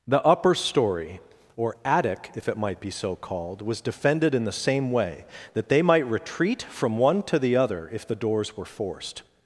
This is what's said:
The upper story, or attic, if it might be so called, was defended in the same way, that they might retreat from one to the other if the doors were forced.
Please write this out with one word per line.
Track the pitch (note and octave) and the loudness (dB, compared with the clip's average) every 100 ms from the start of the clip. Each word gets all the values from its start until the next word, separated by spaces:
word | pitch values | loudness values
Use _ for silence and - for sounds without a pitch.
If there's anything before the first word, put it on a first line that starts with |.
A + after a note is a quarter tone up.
| - | 2
The | C3+ | 4
upper | D3+ E3+ F3+ | 6 6 4
story, | E3+ - D3 A2 F2 E2 F#2 - _ _ | 2 2 2 2 0 -6 -12 -18 _ _
or | - A#2 - | -4 -4 -4
attic, | - D#3+ B2+ F#2+ - | 0 2 2 -4 -10
if | - - | -6 -6
it | G#2 | -2
might | G#2 F2+ | -4 -4
be | G2 | -8
so | - G2+ | -6 -6
called, | F2+ - F#2 E2+ F#2+ | -6 -6 -6 -6 -6
was | G#2+ A2 | -6 -4
defended | B2+ - C#3+ D#3 D#3 | -4 0 0 2 0
in | C3 | 0
the | G#2+ | -2
same | - - C3+ C3 | -2 -2 -2 0
way, | B2 F#2 D2+ - - - | 0 -2 -6 -16 -20 -6
that | A2 - | -6 2
they | C#3 | 4
might | E3+ E3 B2+ | 6 4 2
retreat | A2 - - F3 B3+ | -4 -4 -2 -2 -2
from | - - B2+ A2 | -8 -4 -2 2
one | C3 F#3+ | 2 2
to | G3 D#3+ | 0 0
the | B2+ | 4
other | B2 B2+ F2+ E2 | 2 2 -2 -8
if | A2 - | -10 -6
the | |
doors | G#2+ A2 G#2+ G#2 - | -4 0 0 -2 -8
were | |
forced. | F2+ - G2 D#2 - - - _ | -12 -6 -6 -6 -12 -14 -20 _